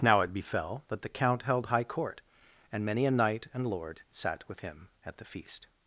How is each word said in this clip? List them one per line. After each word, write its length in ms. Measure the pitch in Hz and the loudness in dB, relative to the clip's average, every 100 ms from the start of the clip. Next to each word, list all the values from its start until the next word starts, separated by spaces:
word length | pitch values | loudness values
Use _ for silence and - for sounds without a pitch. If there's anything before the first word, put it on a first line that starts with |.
Now 180 | 117 104 | 8 8
it 120 | 90 | 6
befell 500 | 95 - 98 80 120 - | -2 -2 -2 -2 -8 -6
that 160 | - | -8
the 60 | - | -6
Count 340 | - 127 123 | 0 2 2
held 240 | 131 127 117 | 0 0 2
high 160 | 120 | 0
Court, 380 | 120 - 131 - _ _ - - _ | 0 -4 -4 -8 _ _ -20 -20 _
and 120 | 107 | -4
many 220 | 104 107 | 0 2
a 60 | 135 | 2
knight 360 | 127 110 110 - | 4 2 0 -6
and 140 | 127 127 | -4 -2
lord 340 | 92 80 80 - | -4 -6 -12 -10
sat 380 | - 95 80 - | -4 -2 -4 -10
with 120 | - | -10
him 300 | 95 78 90 _ | -10 -12 -20 _
at 120 | - - | -14 -14
the 80 | |
feast. 440 | - - 78 - - _ | -12 -12 -10 -14 -14 _